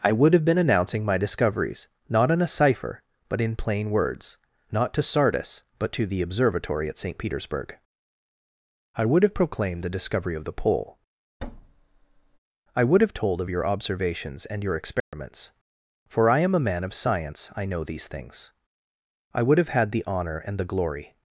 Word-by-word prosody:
I - - +5
would 145 +10 +6
have 170 -3 +7
been 165 +1 +5
announcing 110 - +3
my 95 -3 +2
discoveries, 100 0 0 0.2
not 115 +7 +4
in 165 +2 +3
a 175 - +3
cipher, 145 -6 +2 0.3
but - - -2
in 115 -1 0
plain 105 -1 -3
words; 105 - -2 0.3
not - - 0
to - - +2
Sardis, - - +1 0.2
but - - -3
to 115 - -1
the 95 -1 -2
Observatory 75 -3 0
at - - -10
Saint - - -7
Petersburg. - - -6 1.2
I 115 - 0
would 155 +11 +5
have 210 -1 +4
proclaimed 105 - -1
the 90 -1 -5
discovery 95 -2 -2
of 80 - -8
the - - -8
pole, - - -1 1.8
I 125 - +3
would 190 - +6
have 225 -2 +4
told 95 -4 -1
of 90 0 -4
your 90 -1 -2
observations 90 - -3
and 105 -1 -7
your 95 -5 -1
experiments; - - -6 0.6
for 115 0 +3
I 120 - +6
am 180 +4 +3
a 180 - +4
man 95 - -1
of 95 - -6
science, 75 -3 -2
I 100 - -4
know 90 -4 -4
these - - -7
things. - - -13 0.8
I - - 0
would 145 +7 +5
have 175 -2 +4
had 115 -5 +2
the 115 +1 -2
honor 90 -5 -3
and 100 0 -6
the 95 - -1
glory. 85 -6 -4
100 Hz, 180 wpm, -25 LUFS, 90-125 Hz, 1.8 s, have